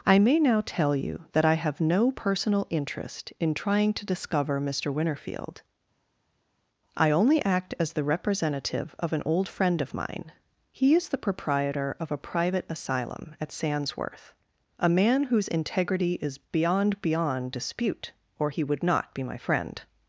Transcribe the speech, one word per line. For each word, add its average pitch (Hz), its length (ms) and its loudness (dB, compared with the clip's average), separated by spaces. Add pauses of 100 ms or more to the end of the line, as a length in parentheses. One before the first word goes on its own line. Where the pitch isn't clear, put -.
I 196 120 6
may 240 220 6
now 233 260 4
tell 147 300 2
you 156 380 -4
that 160 120 4
I 160 80 6
have 156 260 -2
no 180 320 2
personal 202 600 0
interest - 680 -6
in 160 160 0
trying 208 400 2
to - 120 -8
discover 147 520 0
Mister 143 320 -2
Winterfield; - 720 -4 (1300)
I 160 140 4
only 240 340 4
act 185 340 0
as 160 140 -2
the 151 100 0
representative 147 960 -2
of 160 140 -2
an 151 100 0
old 180 240 0
friend 175 360 0
of - 100 -6
mine. - 380 -6 (400)
He 269 240 4
is 339 140 0
the - 120 -4
proprietor 143 760 -2
of 160 120 -6
a 147 60 -2
private 180 500 -2
asylum 127 720 -6
at 151 120 -6
Sandsworth - 800 -4 (460)
a 175 100 2
man 226 360 4
whose 240 220 0
integrity 175 760 0
is 139 160 -4
beyond 190 640 0
beyond 147 480 0
dispute, - 600 -6 (260)
or 147 100 2
he 147 160 -2
would 143 180 -2
not 170 320 0
be 135 80 -6
my 123 140 -6
friend. 120 460 -4 (260)